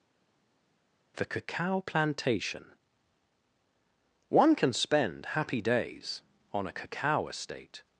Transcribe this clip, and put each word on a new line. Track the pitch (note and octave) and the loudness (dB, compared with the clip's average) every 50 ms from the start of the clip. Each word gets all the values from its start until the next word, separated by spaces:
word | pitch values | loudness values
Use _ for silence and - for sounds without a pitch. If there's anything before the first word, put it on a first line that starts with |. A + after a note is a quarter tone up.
| _ _ _ _ _ _ _ _ _ _ _ _ _ _ _ _ _ _ _ _ _ _ _ | _ _ _ _ _ _ _ _ _ _ _ _ _ _ _ _ _ _ _ _ _ _ _
The | - G2 | -4 -4
Cacao | - - A2 - - - - E3+ F#3 F#3+ F#3+ - | -2 -2 -8 -6 -6 -6 -4 -2 0 0 -2 -2
Plantation. | - - D#3+ D#3 D3+ C#3+ - - C3+ A#2 F2+ - - - - - - - _ _ _ _ _ _ _ _ _ _ _ _ _ _ _ _ _ _ _ _ _ _ _ _ _ _ _ _ _ _ | 0 0 2 2 2 0 0 0 2 2 2 0 -6 -8 -10 -14 -18 -20 _ _ _ _ _ _ _ _ _ _ _ _ _ _ _ _ _ _ _ _ _ _ _ _ _ _ _ _ _ _
One | _ - E3+ B3+ D#4+ D#4 | _ 4 6 8 8 6
can | - - C3+ A2+ | 6 4 0 2
spend | - - - D3 D3+ C3 F#2 D2 C2+ - - - | 0 0 2 2 2 2 0 -2 -8 -10 -4 -4
happy | D#3 C#3+ - - A#2 | -4 -2 -2 -4 -2
days | F#2+ A2 B2 A#2 E2+ - - C#2+ - - - - _ _ _ _ _ _ | 0 2 2 2 0 -4 -10 -12 -12 -12 -12 -12 _ _ _ _ _ _
on | - G2+ G2 | -4 -4 -4
a | E2+ | -4
cacao | - - - - - - - D3 D#3 B2 E2+ | -8 -10 -12 -10 -8 -4 0 0 0 0 -2
estate. | C#2 C#2 - - - C#2+ C2 - _ - - - _ _ | -4 -8 -12 -10 -10 -12 -14 -14 _ -20 -20 -20 _ _